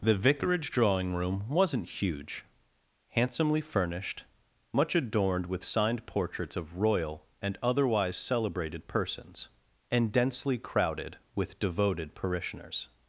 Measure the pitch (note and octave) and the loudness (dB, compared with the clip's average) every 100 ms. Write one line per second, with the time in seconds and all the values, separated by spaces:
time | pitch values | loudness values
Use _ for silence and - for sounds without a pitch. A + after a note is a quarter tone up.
0 | A2 G2+ A#2 C#3+ F#3 F3+ D3 B2+ A2 F#2+ | 4 4 4 4 2 0 0 4 4 4
1 | F#2 F2+ F2+ G2 G#2+ D#3 F#3+ B2 F2 - | 2 0 0 -2 0 2 2 0 -4 -2
2 | F#2+ D2 C#2+ - - _ _ _ _ _ | -2 -2 -8 -12 -14 _ _ _ _ _
3 | _ - B2 - D3+ D#3 - G2+ F2 E2+ | _ -2 0 0 0 0 0 0 0 -4
4 | G2 - - _ _ _ _ A#2+ D#3 F3 | -6 -10 -16 _ _ _ _ 0 2 0
5 | B2 A2 G2 F2+ E2+ F2+ - A2+ G#2+ A#2 | 0 2 2 0 -2 -2 0 2 2 0
6 | - G#2 F2 - E2+ F#2+ D#2 F2 G#2+ G2+ | -2 -2 -2 -4 -4 -6 -6 0 2 2
7 | D#2+ D#2 _ _ G2 F#2+ A#2+ B2+ C3+ A2 | 0 -6 _ _ -6 -2 0 2 2 2
8 | F#2 - - A#2+ A2 F2 D#2+ E2 - G#2+ | 0 -2 0 0 0 -2 -4 -6 -2 -2
9 | F#2 - F#2 - - _ _ _ _ B2 | -2 -6 -12 -16 -16 _ _ _ _ 0
10 | A2+ B2 B2+ - C#3 B2 - A2 F2 D#2 | 4 2 2 0 0 -2 0 2 2 0
11 | D2+ - _ - F2+ - G2 E2+ G2+ E2+ | -8 -12 _ -2 -2 0 -2 2 0 0
12 | D#2 - F#2+ F2+ - E2+ E2+ - - _ | -6 -6 -2 -2 -4 -10 -10 -10 -10 _